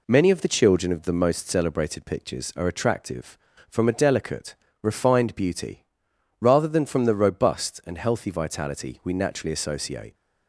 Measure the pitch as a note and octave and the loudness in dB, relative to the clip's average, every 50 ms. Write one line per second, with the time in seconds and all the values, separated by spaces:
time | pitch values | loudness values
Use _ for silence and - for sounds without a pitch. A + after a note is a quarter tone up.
0 | _ - E3 C#3 E3 F#3+ G3 - - F3+ - - B2 G#2 F#2 F2+ F2+ F2 F2+ D#2 | _ 4 6 8 8 8 6 4 0 -4 2 6 6 6 6 4 2 -2 -4 -2
1 | - F2+ E2+ F2 F2+ F2 E2 - - - - F#2 E2+ E2+ D2+ E2 D#2 D2+ - - | -2 -2 0 0 0 0 0 -2 -6 -2 -2 0 0 0 -2 -2 -4 -4 -6 -12
2 | _ - - - _ - - B1+ C2 - - - F2 F2+ - - - B2 G#2 - | _ -8 -8 -8 _ -10 -12 -10 -10 -10 -6 -4 -4 -4 -2 0 -2 -2 -2 -2
3 | - - B1 B1 - - - _ _ _ _ - - _ - - A2+ A#2 A2+ - | -8 -12 -12 -12 -12 -16 -20 _ _ _ _ -20 -20 _ -2 0 0 0 2 2
4 | D3 C#3+ C3+ A#2 - - C#2 - - - - _ _ _ _ _ - G#2+ G#2+ - | 2 2 2 0 -2 -4 -12 -10 -12 -18 -20 _ _ _ _ _ -4 -4 -2 2
5 | - B2+ B2+ B2 A#2+ A2 - - G2 F2+ E2 - - G#2+ F2+ _ _ _ _ _ | 2 4 4 4 2 0 -4 -4 -4 -4 -4 -6 -10 -12 -12 _ _ _ _ _
6 | _ _ _ _ _ _ _ _ A2 A#2+ C3 D3+ D#3 D#3 D3+ E3 D3 - - C3+ | _ _ _ _ _ _ _ _ 4 4 4 4 2 0 0 0 -2 0 0 0
7 | A#2+ A#2 G#2+ G2+ G#2 G2 F#2+ _ B2+ F#2 C#2+ - - - - - _ E2+ F2 E2+ | 2 2 2 2 2 0 2 _ 0 0 0 -2 -8 -10 -10 -12 _ -14 -12 -6
8 | - A#2 A#2 G#2+ - G#2 E2+ E2+ D#2+ D#2 - - D#2 C#2+ C#2+ - - C2 B1+ _ | -4 -4 -4 -2 -4 -6 -6 -4 -6 -6 -6 -6 -6 -6 -6 -8 -10 -12 -12 _
9 | _ F2+ F2+ F#2 G2 - - - - D#2+ D#2 - - D#2 D2 C#2+ - - C2+ A#1 | _ -4 -2 -2 -2 -4 -4 -6 -6 -6 -6 -6 -6 -6 -6 -8 -8 -10 -10 -12
10 | G#1+ G#1+ _ _ _ _ _ _ _ | -12 -16 _ _ _ _ _ _ _